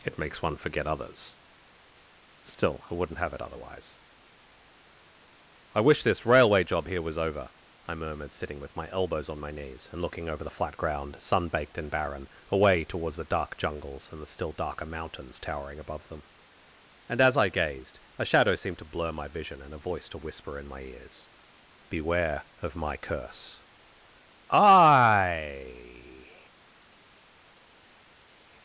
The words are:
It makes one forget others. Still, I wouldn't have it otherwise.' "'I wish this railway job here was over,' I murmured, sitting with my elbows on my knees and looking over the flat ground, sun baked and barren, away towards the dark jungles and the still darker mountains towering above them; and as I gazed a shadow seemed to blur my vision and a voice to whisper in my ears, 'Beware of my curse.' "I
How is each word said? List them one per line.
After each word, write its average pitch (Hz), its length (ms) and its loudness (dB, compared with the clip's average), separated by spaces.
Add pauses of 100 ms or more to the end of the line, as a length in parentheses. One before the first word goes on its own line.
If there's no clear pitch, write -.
It - 140 -6
makes 73 220 -6
one 78 140 0
forget 76 320 -4
others. - 500 -4 (1040)
Still, - 460 -2
I 87 60 -4
wouldn't 85 240 -4
have 80 140 -2
it 62 80 -10
otherwise.' - 580 -14 (1700)
"'I 107 80 2
wish 143 220 6
this - 220 2
railway 110 380 8
job 82 240 0
here 87 140 -2
was 80 160 -4
over,' 78 340 -4 (360)
I 85 80 -6
murmured, 78 380 -8
sitting 76 260 -8
with 71 160 -14
my 80 160 -8
elbows 82 380 -2
on 76 100 -8
my 73 120 -8
knees 71 400 -12
and 85 100 -6
looking 85 260 -6
over 78 160 -6
the - 60 -8
flat 78 260 -6
ground, 73 440 -4
sun 87 300 0
baked 78 280 -4
and 78 120 -6
barren, 71 380 -4 (220)
away 98 340 4
towards 82 320 -6
the 85 80 -6
dark 78 340 -2
jungles 71 540 -6
and 78 100 -12
the 73 60 -8
still 82 240 -4
darker 76 340 -6
mountains 78 540 -10
towering 73 400 -6
above 78 300 -10
them; 78 140 -14 (840)
and 123 140 2
as 131 160 8
I 104 120 4
gazed 73 500 -2 (180)
a 127 80 -2
shadow 110 300 4
seemed 87 240 -6
to 85 60 -14
blur 82 280 -2
my 76 140 -6
vision 76 340 -8
and 71 120 -12
a 76 60 -12
voice 87 300 -6
to - 80 -10
whisper 78 420 -8
in 71 80 -12
my 67 140 -12
ears, 64 480 -12 (600)
'Beware 80 560 -2 (140)
of 78 160 -6
my 76 220 -4
curse.' - 680 -6 (880)
"I 82 1900 6 (2250)